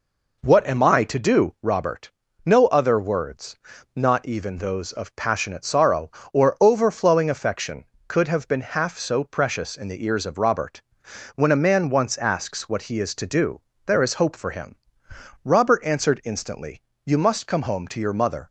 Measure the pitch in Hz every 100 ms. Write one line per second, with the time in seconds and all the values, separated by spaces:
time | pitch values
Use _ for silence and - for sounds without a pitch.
0 | _ _ _ _ 120 190 170 127 135 135
1 | 113 131 139 240 87 _ 110 95 78 58
2 | - _ _ _ 160 233 247 147 127 110
3 | 98 98 71 - - - - - _ -
4 | 127 123 135 113 98 92 98 95 90 -
5 | 101 - 113 107 - 87 - 143 151 80
6 | 80 - - 139 135 - 208 233 226 -
7 | 185 165 156 135 117 98 - 73 - _
8 | _ 170 165 160 - 135 123 156 170 -
9 | - 123 143 - 139 - 82 - 101 92
10 | 110 110 92 82 113 98 64 - _ _
11 | - - - - 151 143 175 190 160 131
12 | 123 - 117 92 - - - 107 - 113
13 | 95 - 98 151 120 64 _ _ - 202
14 | 131 - 165 - - 92 - - _ _
15 | _ - - - 131 185 240 233 156 147
16 | - 131 117 104 - - 76 - _ _
17 | - 147 196 226 - 170 123 98 87 117
18 | 104 101 117 80 64